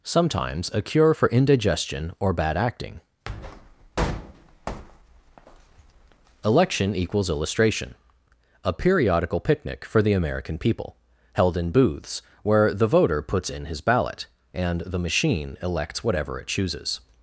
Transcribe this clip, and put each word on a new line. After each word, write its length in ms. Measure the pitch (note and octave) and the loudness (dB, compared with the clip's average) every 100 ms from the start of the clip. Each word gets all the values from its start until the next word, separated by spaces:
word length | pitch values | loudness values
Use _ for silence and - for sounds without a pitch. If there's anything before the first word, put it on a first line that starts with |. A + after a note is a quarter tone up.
Sometimes 640 | - E3+ E3+ G2 B1+ C#2+ - | 0 0 2 -2 -4 -6 -4
a 80 | G#2+ | -6
cure 320 | - D3+ D#3+ | -2 2 4
for 180 | D3+ - | 4 2
indigestion 840 | A#2 C3+ C#3 G2+ D#2+ - C#2 D#2+ - | 4 4 4 4 0 -4 -6 -8 -2
or 140 | F#2+ | -2
bad 240 | E2 D#2 D#2 | 0 0 0
acting. 440 | A#2 - G#2 G#2 _ _ - - - - - - - - - - - - - _ - - - - _ - _ - - - _ - _ _ _ _ _ _ | -2 -4 -14 -14 _ _ -12 -12 -14 -18 -20 -20 -10 -2 -2 -2 -12 -20 -20 _ -12 -12 -16 -20 _ -20 _ -20 -20 -20 _ -20 _ _ _ _ _ _
ELECTION 520 | G#2+ B2+ F#3 - G2 | 2 4 4 2 0
equals 340 | F#2 F2 G#2 F#2 | 0 0 0 0
[Illustration] 680 | D2 D#2 - A2+ - B1+ - _ _ _ _ _ _ | -2 -2 2 2 2 -10 -14 _ _ _ _ _ _
A 100 | - | -6
periodical 680 | - F3 F#3+ A2 E2+ E2+ F2 | 0 2 4 4 2 0 -2
picnic 440 | - D3 - B1+ | 0 0 -2 -10
for 180 | - A2 | 0 2
the 120 | G#2 | 4
American 440 | G2+ D#2+ C2+ - D#2+ | 2 0 -4 -6 -2
People. 380 | - - - _ _ _ _ | -2 -2 -6 _ _ _ _
Held 240 | - F2+ F2 | 2 2 2
in 140 | E2+ | 2
booths, 500 | A#2+ A#2+ C#2+ - - _ _ | 4 4 0 -10 -14 _ _
where 300 | G2+ G#2+ G#2+ | 2 4 4
the 140 | G2 A2 | 2 2
Voter 340 | E3 C#3 D2+ | 4 2 0
puts 280 | - F#2+ - | -2 -4 -4
in 160 | - | -10
his 160 | D2+ D#2 | -10 -4
ballot, 460 | - A#2+ B1+ - - _ _ | 0 2 0 -6 -16 _ _
and 280 | E2 F2+ E2+ | -4 -2 -2
The 180 | E2 F2+ | -4 -4
Machine 580 | E2+ - D#3+ F#2 C#2+ - | -2 0 0 0 -4 -8
elects 420 | F2+ E2 D2+ - | -4 -4 -6 -4
whatever 360 | A#2 E2 C#2+ B1+ | -2 -2 -4 -8
it 80 | - | -6
chooses. 540 | - F#2 C#2+ - - _ _ | -2 -2 -4 -8 -10 _ _